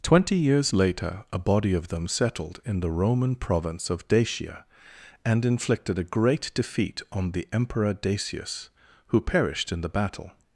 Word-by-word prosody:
Twenty 185 +4 +6
years 140 -5 +4
later 95 0 +1
a 105 - -3
body 100 +1 +2
of 85 -1 -2
them 85 0 -4
settled - - -1
in 100 -4 -2
the 85 -2 -2
Roman 125 +9 +2
province 85 -6 -2
of 90 0 -4
Dacia, 110 +1 +1 0.6
and 115 +1 +2
inflicted 120 -5 +1
a - - -1
great 115 - +1
defeat - - -2
on 90 -2 -3
the 90 -1 -5
Emperor 110 -3 +1
Decius, 100 +2 -4 0.4
who - - +4
perished - - 0
in 85 - -4
the 85 - -4
battle. 100 +3 -3
100 Hz, 160 wpm, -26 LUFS, 90-120 Hz, 0.6 s, Twenty